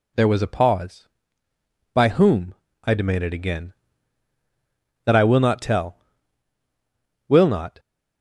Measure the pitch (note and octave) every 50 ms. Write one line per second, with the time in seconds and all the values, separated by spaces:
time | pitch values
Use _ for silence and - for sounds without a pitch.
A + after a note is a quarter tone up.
0 | _ _ _ - A2+ G#2+ G#2 G2+ G#2 - - - B2+ B2+ G#2+ F#2 F2+ F2+ - -
1 | _ _ _ _ _ _ _ _ _ _ _ _ _ _ _ _ _ _ _ B2
2 | A#2+ A#2 - - G3 G#3 D#3 F#2+ F2 F2+ - _ _ _ _ _ _ A2+ A2+ G#2
3 | G2 F#2+ F#2 F2+ F2+ E2+ F2 E2+ F2+ F#2+ E2+ E2 E2+ F2 _ _ _ _ _ _
4 | _ _ _ _ _ _ _ _ _ _ _ _ _ _ _ _ _ _ _ _
5 | _ A#2+ A2+ A2 G#2+ A2 B2 C3 C3 B2 A2 - - - A2+ F#2+ E2+ F2+ - _
6 | _ _ _ _ _ _ _ _ _ _ _ _ _ _ _ _ _ _ _ _
7 | _ _ _ _ _ _ C#3 E3 F#3+ D#3+ G#2+ E2+ D#2+ - _ - _ _ _ _
8 | _ _ _ _